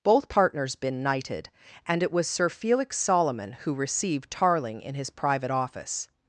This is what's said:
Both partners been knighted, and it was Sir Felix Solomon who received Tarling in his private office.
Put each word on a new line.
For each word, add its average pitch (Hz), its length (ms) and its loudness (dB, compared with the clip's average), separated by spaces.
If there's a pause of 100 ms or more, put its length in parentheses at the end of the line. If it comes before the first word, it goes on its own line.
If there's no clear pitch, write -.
Both 233 260 4
partners 151 480 2
been 131 260 -4
knighted, 135 480 -4 (360)
and 170 180 0
it 165 80 0
was 170 160 0
Sir 175 220 0
Felix 247 480 0
Solomon 127 560 0
who 147 200 -4
received 139 560 -2
Tarling 139 520 0
in 135 140 -8
his 139 140 -6
private 135 400 0
office. 127 600 -4 (180)